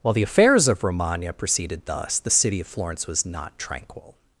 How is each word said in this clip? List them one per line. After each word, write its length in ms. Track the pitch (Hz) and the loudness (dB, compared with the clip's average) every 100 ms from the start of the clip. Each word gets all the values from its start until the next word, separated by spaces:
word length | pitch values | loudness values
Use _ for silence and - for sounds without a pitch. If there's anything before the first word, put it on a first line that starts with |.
While 120 | 113 | 2
the 80 | 110 | 2
affairs 440 | 101 - 233 262 131 | 2 6 6 6 4
of 160 | 104 | 2
Romagna 480 | 98 87 85 85 87 | 0 0 -2 -2 -6
proceeded 540 | - - - 82 82 | -6 -2 -2 -4 -8
thus, 340 | - 76 - - | -8 -8 -4 -6
the 120 | - | 0
city 280 | - 113 98 | 2 2 -2
of 80 | 82 | -6
Florence 380 | - 85 80 | -6 -6 -6
was 200 | - 80 | -4 -4
not 320 | 90 85 76 - | -4 -8 -10 -12
tranquil. 580 | - 64 - - - _ _ _ | -10 -10 -12 -20 -20 _ _ _